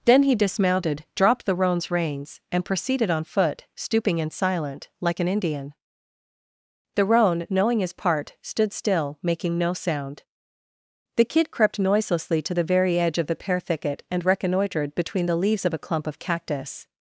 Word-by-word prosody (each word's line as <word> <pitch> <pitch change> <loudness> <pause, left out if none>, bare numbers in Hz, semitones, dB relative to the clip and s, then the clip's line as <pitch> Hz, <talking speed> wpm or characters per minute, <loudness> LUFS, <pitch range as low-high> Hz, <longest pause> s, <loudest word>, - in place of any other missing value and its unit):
Then 255 +4 +8
he 275 -2 +4
dismounted, 185 -7 +1
dropped 230 +6 +4
the 190 - +1
roan's 180 -1 0
reins, 150 -5 -3
and 180 0 0
proceeded 225 +3 0
on 160 -1 0
foot, 165 -2 -1
stooping 215 -7 0
and 155 -1 -3
silent, 170 -7 -2
like 170 -1 -1
an 175 - +1
Indian. 155 -8 -2 1.2
The 200 - +4
roan, 195 -6 +4
knowing 210 +4 +2
his 180 -2 -2
part, 155 -5 -2
stood 215 -2 -1
still, 155 -8 -1
making 170 0 -1
no 175 +1 +1
sound. 145 -5 -4 0.9
The 235 0 +6
Kid 320 +4 +2
crept 215 -1 +2
noiselessly 190 -5 +1
to 180 - -3
the 175 -1 +1
very 185 0 +3
edge 170 -1 +1
of 165 - +1
the 165 - -2
pear 180 -2 -2
thicket 150 -5 -3
and 180 -1 -2
reconnoitred 185 -5 +1
between 175 +1 -1
the 170 -1 +1
leaves 200 +1 +1
of 170 - 0
a - - -2
clump 160 -2 -4
of 150 - -5
cactus. 165 -6 -4
175 Hz, 170 wpm, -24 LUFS, 160-195 Hz, 1.2 s, Then